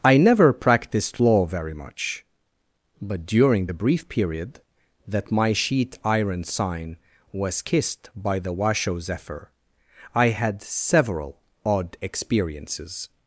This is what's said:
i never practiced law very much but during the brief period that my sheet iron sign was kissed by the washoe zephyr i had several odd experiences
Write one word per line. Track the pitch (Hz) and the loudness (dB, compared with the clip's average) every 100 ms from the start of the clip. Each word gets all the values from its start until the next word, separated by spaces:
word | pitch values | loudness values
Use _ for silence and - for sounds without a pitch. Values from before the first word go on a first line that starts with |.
i | 135 135 | 6 6
never | 196 233 160 | 6 6 6
practiced | 120 - 117 - 107 - - | 6 2 2 2 -4 -4 2
law | 117 107 | 4 4
very | 87 87 80 | 2 -4 -8
much | 76 69 - - - _ _ _ _ _ _ _ _ | -10 -14 -10 -10 -10 _ _ _ _ _ _ _ _
but | 101 95 | -8 -6
during | 82 107 139 107 | 0 4 6 4
the | 90 | 0
brief | 80 110 170 - | -2 0 0 -2
period | 123 90 80 101 - _ _ _ _ - | -2 -2 -2 -8 -12 _ _ _ _ -4
that | 101 - | -4 -2
my | 110 110 | 0 2
sheet | 107 - 135 123 - | 0 0 -2 -2 -4
iron | 110 110 101 90 | -2 0 0 -4
sign | 85 - 95 85 82 82 _ _ _ | -6 -4 -4 -4 -10 -14 _ _ _
was | 98 95 - | -6 -4 -4
kissed | - 165 - - - | -2 -2 -2 -8 -16
by | - 101 95 | -8 -4 -4
the | 90 | -4
washoe | 90 104 107 - 87 | -2 -2 0 -4 -6
zephyr | 87 90 - 73 - _ _ _ _ - - | -6 -10 -10 -14 -14 _ _ _ _ -20 -6
i | 117 120 | 2 2
had | 104 117 104 | 2 -4 -4
several | - - - 165 117 82 71 - _ _ | -8 -6 2 2 2 -4 -6 -14 _ _
odd | 107 101 85 - | 0 0 -2 -8
experiences | 98 - - 110 87 73 - - 87 - - _ | -10 -8 -2 0 0 -6 -10 -10 -10 -12 -14 _